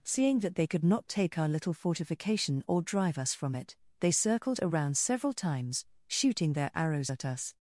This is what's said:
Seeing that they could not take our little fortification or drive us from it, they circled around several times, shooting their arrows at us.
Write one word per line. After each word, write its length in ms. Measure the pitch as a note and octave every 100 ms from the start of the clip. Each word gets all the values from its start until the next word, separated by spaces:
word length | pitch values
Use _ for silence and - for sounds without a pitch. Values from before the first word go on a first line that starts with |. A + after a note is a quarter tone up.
Seeing 360 | - - C4+ C4+
that 160 | G3
they 120 | F3+ D#3+
could 160 | F3
not 240 | E3 G#3 -
take 300 | G#3 F3+ E3
our 100 | D#3
little 260 | D#3 F#3
fortification 880 | D#3+ F3+ E3 D#3+ D#3+ G3+ G#3+ - C3+ -
or 140 | F3
drive 360 | E3 G3+ F#3 C#3
us 160 | C3
from 220 | - C#3+
it, 200 | B2+ - - - _
they 120 | F3
circled 480 | D#3+ G#3+ A3+ - B3
around 360 | F3 D#3+ C#3+ C#3+
several 360 | - B3 C#4+
times, 520 | B3+ F3 C3+ B2 B2+ - - _
shooting 460 | - C4+ A3 D#3+
their 180 | D3 C#3+
arrows 380 | - D#3+ D3 C3+
at 160 | C3
us. 300 | C3+ B2 - - _